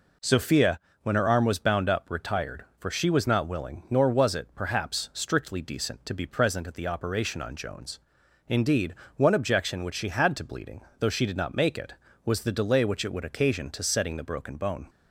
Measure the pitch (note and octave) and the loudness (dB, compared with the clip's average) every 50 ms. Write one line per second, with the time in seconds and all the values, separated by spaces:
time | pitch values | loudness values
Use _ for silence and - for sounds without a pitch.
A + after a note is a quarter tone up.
0 | _ _ _ _ - - C3+ A#2+ - - D#3+ D3+ A#2+ F#2 E2 - _ _ _ _ | _ _ _ _ 2 4 4 4 6 4 6 6 6 4 2 0 _ _ _ _
1 | _ A2 G#2 G#2 G2 A2 A#2 A#2+ A#2 A2+ G#2 - _ A2 G#2+ G2+ F#2+ F#2+ F#2+ - | _ 0 2 2 4 4 4 4 4 2 2 2 _ 2 2 4 4 2 0 0
2 | _ - E2+ E2 - - G#2 F#2 E2 C2 B1+ - - _ _ _ - F#2 - - | _ -6 -6 -6 -4 -2 -2 -2 -2 -4 -8 -14 -18 _ _ _ -8 -6 -4 0
3 | - F3 E3 C#3+ - B2 A2+ G2+ D#2+ E2 F2+ E2 C2+ B1+ D2 F2 - - A#2+ B2+ | 2 4 4 4 4 4 2 2 2 -2 -4 -6 -6 -8 -10 -12 -6 0 2 4
4 | C#3 C3 A#2+ B2+ C3 A2+ F2+ D#2+ B1 _ _ - G2+ F2 A#2 G#2+ D#2+ - - - | 4 4 4 4 4 4 2 -4 -8 _ _ -6 -4 -2 0 -2 -2 -2 -6 -8
5 | - - _ - - - - D3+ - - G2 F2+ D#2+ - D2 - - - A1 - | -8 -8 _ -10 -4 0 0 -2 0 -2 -8 -8 -6 -6 -8 -6 -6 -8 -8 -12
6 | _ - G#2 F#2 F2 - - - B2 G#2+ - F#2 E2+ F#2 - - E2+ F2 F2 E2+ | _ -8 -6 -6 -6 -6 0 2 2 2 2 -2 -8 -8 -10 -8 -6 -6 -6 -4
7 | - F2 F#2 A2 A2 - - E2+ B1+ A#1 C#2 D2 - A1 G1+ - - - - - | -4 -4 -2 -2 -4 -4 -6 -8 -8 -8 -10 -10 -12 -12 -12 -12 -14 -16 -16 -16
8 | _ _ _ _ _ _ _ _ _ - A#2+ A#2+ A2+ C#3 D#3 A#2+ F#2+ E2 - - | _ _ _ _ _ _ _ _ _ -2 0 0 2 2 2 2 0 -2 -8 -14
9 | - - _ - C3+ D#3+ G3+ F#3 A#2 - A#2 F#2+ - - - F#2 F2 F2+ - - | -20 -20 _ 4 4 6 6 4 2 2 2 2 2 -2 -6 -4 -6 -6 -6 -6
10 | - G2 F2+ A#2 D3+ F3+ D#3+ - F2 - B1 A#1+ G#1 - A#1 - - - _ _ | -6 -4 0 2 2 2 2 -2 -8 -10 -10 -12 -10 -12 -14 -16 -18 -20 _ _
11 | A2+ A2 - - C3 G#2 F#2 F2+ F2 C2+ - B2 D#3 E3 - - - - - _ | -2 0 2 0 0 0 0 -2 -4 -2 0 0 0 0 -2 -4 -12 -12 -16 _
12 | _ - _ _ _ A2+ A2+ - - A#2 F#2+ A2 G#2 G2+ B2 C3+ A#2+ G#2 F#2+ - | _ -20 _ _ _ -2 -2 0 0 -2 -2 -2 0 2 2 2 2 2 0 -2
13 | - G2+ F#2 F2+ E2+ E2 - - C#3 C#3 A2+ F2+ C#2 C#2+ - - - - - A#2 | -4 -6 -6 -6 -8 -8 -2 0 0 2 2 -2 -6 -8 -8 -6 -4 -2 0 0
14 | F2+ E2+ E2 D#2+ D2 - E2+ C#2+ - - C#2+ D2+ F#2+ G2+ F2+ - - - _ _ | -2 -2 -4 -6 -6 -6 -8 -8 -8 -10 -8 -4 -4 -4 -4 -6 -10 -16 _ _
15 | _ _ | _ _